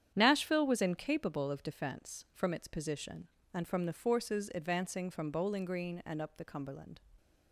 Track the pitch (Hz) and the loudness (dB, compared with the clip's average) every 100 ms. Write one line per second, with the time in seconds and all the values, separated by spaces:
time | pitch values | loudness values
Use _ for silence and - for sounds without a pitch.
0 | _ 190 233 294 - 311 285 240 190 175 | _ 6 8 8 4 4 6 4 4 0
1 | - 302 190 147 139 143 - - 143 - | 0 0 0 0 -2 -2 -6 -4 -4 -4
2 | - - - - 185 165 - 170 151 147 | -10 -14 -16 -2 0 0 -6 -6 -4 -4
3 | - 160 175 _ _ 180 170 185 175 160 | -6 -10 -14 _ _ -6 -2 0 0 -2
4 | 233 240 - 208 202 175 156 175 185 190 | 2 2 2 -2 -2 -4 0 0 0 -4
5 | 180 - 156 156 196 202 180 180 175 175 | -4 -4 -2 0 0 0 -2 -2 -2 -6
6 | - 156 156 - 160 147 139 143 - - | -6 -4 -6 -8 -10 -6 -6 -8 -12 -16
7 | - - _ _ _ | -20 -20 _ _ _